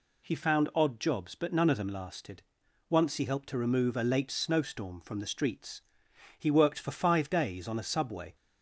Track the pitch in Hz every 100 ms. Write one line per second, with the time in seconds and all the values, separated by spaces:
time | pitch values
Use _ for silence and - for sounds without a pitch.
0 | _ _ - 156 165 151 151 156 151 117
1 | 160 113 90 - 175 170 165 110 98 98
2 | 92 - - 95 _ _ _ _ _ 165
3 | 160 - 123 139 - 127 120 127 123 117
4 | 120 131 139 - - 160 - - 98 90
5 | - 104 98 - 151 - - - _ _
6 | _ _ - - 156 147 147 - - -
7 | 180 170 143 180 123 90 87 110 104 160
8 | 131 95 85 _ _ _